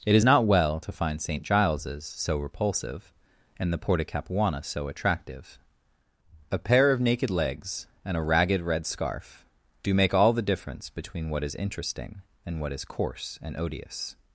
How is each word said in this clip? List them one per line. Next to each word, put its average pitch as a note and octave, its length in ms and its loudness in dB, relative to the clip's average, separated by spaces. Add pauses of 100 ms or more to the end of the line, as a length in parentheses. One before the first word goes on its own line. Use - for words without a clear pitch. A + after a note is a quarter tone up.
It G#2+ 100 6
is A2 100 8
not B2+ 220 6
well E2 340 4
to - 120 -8
find D#2 280 -2
Saint D2+ 240 -4
Giles's D2+ 640 0
so - 320 -4
repulsive, D2 760 -4 (460)
and F2 160 0
the D#2+ 40 -2
Porta E2 280 0
Capuana F2+ 560 -2
so D2 260 -6
attractive. - 680 -4 (960)
A F#2+ 80 -2
pair C3+ 320 4
of B2+ 100 0
naked A#2+ 280 2
legs D2+ 580 -4 (160)
and F#2 120 -4
a E2 60 0
ragged E2+ 400 4
red E2 240 -2
scarf, - 600 -8 (360)
do G2 120 0
make G2 200 4
all G2+ 180 6
the A#2 100 0
difference F#2 480 -4
between - 400 -6
what D2 140 -2
is D2 100 -4
interesting - 680 -6 (220)
and E2 160 -4
what D2 120 -4
is C#2 120 -6
coarse - 560 -6
and - 160 -8
odious? - 600 -8 (180)